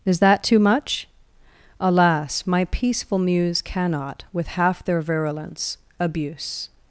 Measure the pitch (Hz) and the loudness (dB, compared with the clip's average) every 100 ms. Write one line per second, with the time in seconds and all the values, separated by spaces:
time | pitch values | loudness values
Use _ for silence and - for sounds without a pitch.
0 | - 180 196 202 - 220 202 254 - - | -2 2 4 4 4 4 4 2 -2 -8
1 | - _ _ _ _ _ _ _ 185 180 | -10 _ _ _ _ _ _ _ 2 4
2 | 175 156 147 - - 180 185 - 247 233 | 4 4 -2 -6 -2 0 0 -2 -2 -4
3 | - 196 180 175 175 170 - 190 180 151 | -4 -2 2 2 0 -2 -4 -2 -2 -2
4 | 139 - - 175 160 - 180 180 - 170 | -6 -12 -8 -6 -6 0 0 0 -2 -2
5 | 156 160 156 151 165 156 - - _ _ | 0 -2 -2 -4 -10 -10 -10 -10 _ _
6 | 175 165 143 156 - - - _ _ | -4 -2 -6 -8 -12 -10 -14 _ _